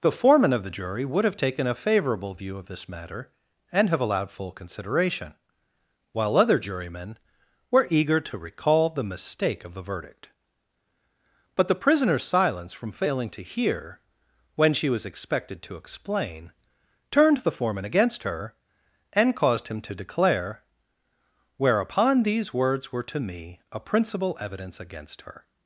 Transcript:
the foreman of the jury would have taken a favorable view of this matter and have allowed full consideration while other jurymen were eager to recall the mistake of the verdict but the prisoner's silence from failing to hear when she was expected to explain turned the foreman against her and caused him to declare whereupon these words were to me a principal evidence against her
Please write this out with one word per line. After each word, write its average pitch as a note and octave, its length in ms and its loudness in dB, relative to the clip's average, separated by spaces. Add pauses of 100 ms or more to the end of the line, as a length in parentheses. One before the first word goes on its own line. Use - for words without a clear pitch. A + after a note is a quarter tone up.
the E3 100 4
foreman C4 400 6
of A2+ 120 0
the G2 80 -8
jury G2 340 -4
would D#3 200 0
have G#3 120 0
taken C3 300 0
a B2 80 0
favorable B2+ 580 0
view F#2+ 240 -8
of F#2 100 -12
this - 220 -12
matter F2 420 -10 (400)
and F#3+ 200 2
have D#3+ 100 2
allowed G2+ 300 0
full F#2+ 200 -8
consideration G#2 840 -4 (760)
while A2 260 0
other G#3+ 200 4
jurymen F2+ 640 -8 (500)
were B3 220 4
eager D#3 280 2
to D#3+ 180 -8
recall D3+ 520 2
the D3+ 140 -4
mistake G2+ 600 -4
of F2 120 -14
the F#2 80 -8
verdict F2+ 480 -10 (1200)
but F3+ 120 2
the F#3 100 2
prisoner's C4 460 2
silence A2+ 500 0
from A2 180 -8
failing C3 380 -2
to G#2+ 140 -12
hear G2 580 -4 (540)
when D#3 180 4
she C#3+ 160 0
was A#2 160 0
expected - 560 -6
to - 140 -12
explain F2 760 -8 (600)
turned D4+ 320 4
the E3 80 2
foreman G2+ 340 -2
against F#3+ 380 0
her F2+ 320 -4 (580)
and A#3+ 220 4
caused B2 320 2
him A2 140 -6
to - 120 -10
declare G#2 680 0 (960)
whereupon D#3+ 680 4
these G#3+ 320 0
words C3 360 0
were B2 120 -4
to - 160 -6
me F2 420 -8 (100)
a - 80 -8
principal G3+ 600 0
evidence F#2+ 400 -8
against E2 500 -14
her - 160 -18 (200)